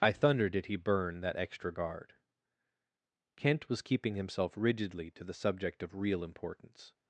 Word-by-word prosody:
"I 110 - +9
thunder, 130 -4 +5
did 95 -1 -1
he 105 - -2
burn 90 -2 +1
that 90 - -1
extra 90 - -4
guard?" 85 -1 -5 1.2
Kent 145 0 +3
was 115 -3 0
keeping 115 -1 +1
himself 95 -2 -1
rigidly 105 -7 0
to 85 - -14
the 90 0 -8
subject 95 0 -1
of 90 +1 -7
real 95 -2 0
importance. 85 -1 -10
95 Hz, 160 wpm, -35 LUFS, 90-110 Hz, 1.2 s, I